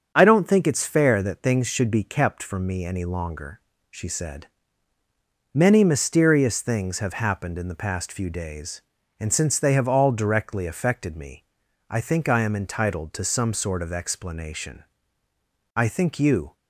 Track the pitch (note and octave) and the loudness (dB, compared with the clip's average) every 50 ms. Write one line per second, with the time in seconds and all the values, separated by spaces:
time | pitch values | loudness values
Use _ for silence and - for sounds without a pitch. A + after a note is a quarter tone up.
0 | _ _ _ D3 F#3 G#3 A3+ G#3+ E3+ - G3 G3 - D#3+ C3 - - - - D#3 | _ _ _ 8 8 8 8 6 4 2 2 2 2 2 -2 -2 -6 0 2 4
1 | D3 C3+ A#2 G2+ F#2+ G2+ F2+ _ - C3 B2+ B2+ B2 - - - B2+ A2 A2 A2 | 4 6 4 4 0 -2 -6 _ 0 0 2 2 0 -2 0 0 0 2 2 -2
2 | G2+ _ - D3+ C#3+ A2+ - _ - - - F#2 F#2 F#2 F#2 F#2 F2 F2 F#2 F2+ | -2 _ -2 0 0 0 0 _ -12 -8 -6 -4 -4 -4 -4 -4 -4 -4 -4 -4
3 | F2 F2 F2+ F2+ F2 E2+ D#2+ D2 D2+ C#2+ - _ _ _ _ _ _ _ - - | -4 -4 -4 -4 -6 -6 -8 -10 -12 -16 -16 _ _ _ _ _ _ _ -16 -12
4 | - F2 - - F2+ D#2 C#2+ D2 - _ _ _ _ _ _ _ _ _ _ _ | -10 -8 -8 -8 -8 -10 -12 -14 -18 _ _ _ _ _ _ _ _ _ _ _
5 | _ _ _ _ _ _ _ _ _ _ _ C3+ E3+ G3 G#3+ A3 G#3 F3+ D3 - | _ _ _ _ _ _ _ _ _ _ _ 4 6 6 6 6 6 4 4 2
6 | - - - E3 E3 D#3+ D#3 D3 C3+ A#2 - - - - A#2 G#2+ F#2+ F#2 F2+ - | -2 0 2 4 4 6 6 4 4 2 0 -4 -4 -4 -4 -2 -4 -4 -6 -6
7 | G#2+ F#2+ - - A#2+ G#2+ G2 - - F2+ E2+ F2 F2 F2+ E2+ - - G#2 F#2 F2+ | -6 -6 -6 -4 -4 -4 -4 -4 -6 -8 -8 -6 -8 -8 -8 -6 -6 -4 -4 -4
8 | - - - - G2 F2 D#2+ F2 E2 D#2 D2+ D2+ D2+ D#2 - - _ _ _ _ | -6 -10 -8 -8 -8 -6 -6 -8 -8 -10 -10 -12 -12 -12 -14 -14 _ _ _ _
9 | _ _ _ _ G#2+ G#2+ - - D#3 D3 - - - C#3+ C#3 C3+ B2 B2+ B2+ C3+ | _ _ _ _ -4 -2 0 0 0 0 0 0 2 2 2 2 2 2 4 4
10 | C3+ C#3 B2 G#2+ G#2+ G#2 G#2+ A2 - - - G2+ F2+ E2 D#2+ - - B2 B2 _ | 4 4 4 2 0 2 2 0 0 -2 -6 -6 -6 -6 -6 -2 -2 -2 -2 _
11 | - F2 D#2+ D#2+ C#2+ C#2 B1+ - _ _ _ _ _ _ _ _ _ _ G#2+ A#2 | -6 -10 -10 -10 -14 -14 -16 -20 _ _ _ _ _ _ _ _ _ _ -6 -6
12 | - - D#3+ E3 D3 D#3 B2 A#2 A2+ G#2+ G#2 G2+ G2 - - - A2 G#2 F2+ E2 | -2 -2 -2 -2 0 2 0 2 2 0 -2 -4 -4 -6 -4 -2 -2 -2 -2 -4
13 | D#2 D#2+ - - F#2+ - - B2+ A#2 A2+ G#2 - - G#2 F#2 F2+ E2+ E2 F2 F2 | -8 -10 -10 -8 -6 -4 -2 -2 -2 -2 -2 -4 -4 -4 -4 -4 -4 -6 -6 -8
14 | F2 - - _ - F2+ E2 E2 D#2+ D#2 D#2 - - - B1+ - - _ _ _ | -6 -8 -10 _ -8 -10 -10 -8 -10 -10 -10 -10 -12 -12 -14 -18 -20 _ _ _
15 | _ _ _ _ _ _ _ _ _ _ _ _ _ _ _ A#2 A#2 A2 - - | _ _ _ _ _ _ _ _ _ _ _ _ _ _ _ 0 0 0 0 0
16 | F3+ D#3+ - - C#3+ D3 C3 F2+ D2 C#2 _ _ _ | -2 -2 0 0 2 2 2 2 0 -6 _ _ _